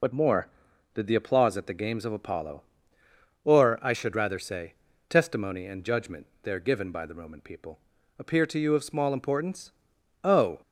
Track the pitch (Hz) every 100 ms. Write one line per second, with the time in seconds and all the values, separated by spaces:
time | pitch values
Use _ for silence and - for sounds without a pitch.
0 | 127 131 156 95 - _ _ _ _ -
1 | 104 113 - 131 117 98 - 92 104 113
2 | 113 107 - 90 78 71 _ _ _ _
3 | _ _ _ _ 147 151 123 113 127 120
4 | 117 107 104 95 - 92 85 _ _ _
5 | _ 170 160 117 98 92 92 95 92 117
6 | - 82 - _ - 95 90 120 95 82
7 | 80 82 80 76 - 82 82 78 _ _
8 | _ - - 160 160 156 151 151 - 156
9 | 143 135 - 143 175 190 - _ _ _
10 | _ _ 190 190 101 80 _